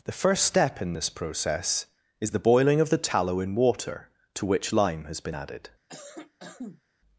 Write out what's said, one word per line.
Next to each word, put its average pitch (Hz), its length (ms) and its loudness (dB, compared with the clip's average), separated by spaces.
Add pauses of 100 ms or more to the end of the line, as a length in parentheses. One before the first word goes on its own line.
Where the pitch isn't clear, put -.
The - 60 -6
first 185 340 2
step 156 360 2
in 87 120 -2
this 82 180 -4
process - 760 -4 (360)
is 107 80 -2
the 101 100 -2
boiling 135 420 6
of 151 100 2
the 160 80 2
tallow 92 420 0
in 98 160 -4
water 117 540 0 (240)
to - 120 -4
which - 260 0
lime 87 340 2
has 78 140 -8
been 80 140 -8
added. 69 380 -10 (1500)